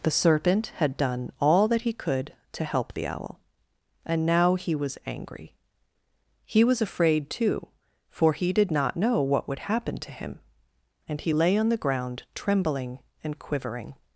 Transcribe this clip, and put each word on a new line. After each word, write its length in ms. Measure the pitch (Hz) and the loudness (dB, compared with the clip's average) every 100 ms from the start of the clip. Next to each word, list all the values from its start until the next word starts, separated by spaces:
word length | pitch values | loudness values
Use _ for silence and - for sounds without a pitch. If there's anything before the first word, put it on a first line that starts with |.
The 80 | 160 | 0
serpent 600 | - 170 156 180 196 226 - | 2 4 4 2 0 -2 -2
had 200 | 147 135 | -2 0
done 340 | 135 123 123 - | -2 -2 -6 0
all 280 | 147 175 220 | 4 4 4
that 160 | 233 | 0
he 100 | 233 | -2
could 400 | 226 - 131 131 - _ | -4 -2 -2 -4 -14 _
to 120 | - | -8
help 280 | 156 135 117 | -2 -2 -2
the 140 | - 73 | -6 -6
owl, 320 | - - - _ _ _ _ _ _ | -6 -10 -14 _ _ _ _ _ _
and 200 | - 165 | -4 -2
now 300 | 160 170 175 | 2 4 4
he 200 | 185 - | 2 -2
was 220 | 151 143 - | -2 -2 -6
angry. 500 | - 113 - - 156 _ _ _ _ _ _ _ _ _ | -8 -8 -10 -14 -16 _ _ _ _ _ _ _ _ _
He 200 | _ 214 | _ 4
was 180 | 233 254 | 4 4
afraid, 480 | 208 - 165 156 147 | -2 2 4 4 -2
too, 380 | - 226 135 - _ _ _ _ | -2 0 0 -6 _ _ _ _
for 240 | - 160 | 2 2
he 180 | 151 180 | 2 0
did 200 | 190 196 | 2 2
not 260 | 151 139 - | 2 0 0
know 240 | 220 214 | 0 2
what 260 | 139 135 - | 2 0 0
would 120 | 135 | -8
happen 380 | - 226 151 131 | -2 -2 -2 -6
to 140 | - | -10
him, 300 | 131 - - _ _ _ _ _ _ - | -10 -10 -10 _ _ _ _ _ _ -8
and 140 | 147 | -4
he 120 | - | 0
lay 260 | 156 170 202 | 2 4 4
on 120 | 220 | 2
the 80 | 226 | 0
ground 460 | 143 131 127 123 - | 0 -2 -4 -8 -12
trembling 640 | - - 202 175 135 127 127 _ _ | -6 0 2 2 -2 -4 -10 _ _
and 140 | 156 147 | -8 -8
quivering. 580 | - 143 123 120 117 135 _ | -4 -4 -2 -8 -10 -16 _